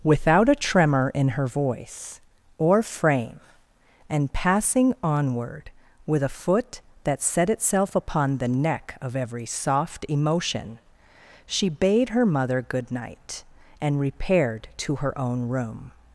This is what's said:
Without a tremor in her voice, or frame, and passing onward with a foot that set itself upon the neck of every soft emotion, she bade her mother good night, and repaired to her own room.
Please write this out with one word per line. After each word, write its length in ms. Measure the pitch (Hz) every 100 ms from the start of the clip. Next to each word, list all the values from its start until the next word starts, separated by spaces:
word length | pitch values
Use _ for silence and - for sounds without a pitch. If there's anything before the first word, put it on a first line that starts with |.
Without 460 | 156 151 160 170 233
a 60 |
tremor 560 | 285 - 190 156 139 131
in 160 | - 135
her 180 | 123 131
voice, 720 | 143 139 113 - - - - _ _ _ -
or 240 | 160 202
frame, 580 | 226 - 160 135 113 - - _ _ _ _ _ -
and 240 | 151 139
passing 600 | - 180 196 - 254 254 -
onward 680 | 165 147 143 120 120 151 - - _ _ -
with 160 | 151
a 60 | 135
foot 520 | - - 202 - - _ -
that 180 | - 135
set 280 | - - 180
itself 460 | 226 - 196 196
upon 420 | 190 - 160 139 131
the 100 | 123
neck 500 | 127 160 127 - -
of 140 | 135
every 300 | 131 120 117
soft 600 | 117 - 151 139 165 - -
emotion, 680 | 147 151 170 - - - 113 _ _ _ _ - -
she 240 | - - 196
bade 400 | 147 190 220 254
her 160 | 226
mother 360 | 233 147 127 127
good 280 | 117 127 123
night, 520 | 123 113 - - - - - - -
and 200 | 147 143
repaired 680 | 139 - - 185 127 110 - -
to 200 | - 139
her 200 | 139 -
own 300 | 123 123 120
room. 440 | 127 113 113 127 - _